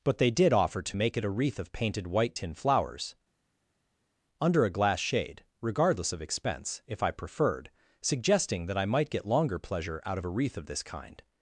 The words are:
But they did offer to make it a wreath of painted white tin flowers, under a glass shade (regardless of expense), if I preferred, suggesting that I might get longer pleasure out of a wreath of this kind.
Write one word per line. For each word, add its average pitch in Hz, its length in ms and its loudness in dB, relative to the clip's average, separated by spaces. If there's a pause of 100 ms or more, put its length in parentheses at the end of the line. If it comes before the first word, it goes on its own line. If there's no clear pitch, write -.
But 135 140 2
they 123 140 6
did 170 200 6
offer 95 300 4
to - 160 -6
make 110 220 2
it 104 80 -2
a 101 40 0
wreath 117 300 -2
of - 140 -10
painted 101 340 -2
white 110 280 2
tin 85 180 -6
flowers, 82 640 -2 (1300)
under 160 240 4
a 98 60 0
glass 98 280 2
shade - 460 -4 (160)
(regardless 113 500 0
of 85 100 -8
expense), - 680 -6
if 107 140 -6
I 90 100 2
preferred, 92 600 -2 (300)
suggesting 123 640 0
that 95 120 -2
I 98 60 2
might 127 260 0
get - 160 -4
longer 117 340 0
pleasure 82 460 -6
out 98 120 -4
of 90 80 -6
a 90 60 -4
wreath 120 280 -2
of 78 80 -10
this - 160 -8
kind. - 400 -14 (200)